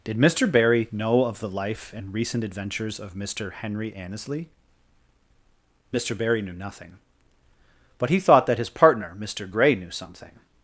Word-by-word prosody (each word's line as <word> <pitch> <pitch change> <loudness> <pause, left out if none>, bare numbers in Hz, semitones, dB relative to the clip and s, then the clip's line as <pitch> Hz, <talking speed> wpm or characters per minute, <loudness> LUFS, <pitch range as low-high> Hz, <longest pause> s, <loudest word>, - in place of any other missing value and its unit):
Did 110 0 -6
Mister 160 +6 +5
Barry 115 -1 +4
know 110 +4 +2
of 115 -4 -6
the 110 -2 -7
life 100 +3 -7
and 95 -3 -12
recent 115 +1 -3
adventures 100 +1 -6
of 100 -4 -14
Mister 100 0 -7
Henry 110 +2 -8
Annesley? 110 - -9 1.4
Mister 120 -1 -2
Barry 115 +1 0
knew 95 -4 -9
nothing; 95 0 -14 1.0
but 125 - -1
he 180 +4 +3
thought 190 - +7
that 120 - +2
his 120 0 -5
partner, 115 - +5
Mister 105 -1 -8
Grey, 110 +9 +4
knew 90 -5 -11
something. - - -13
110 Hz, 160 wpm, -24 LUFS, 100-120 Hz, 1.4 s, thought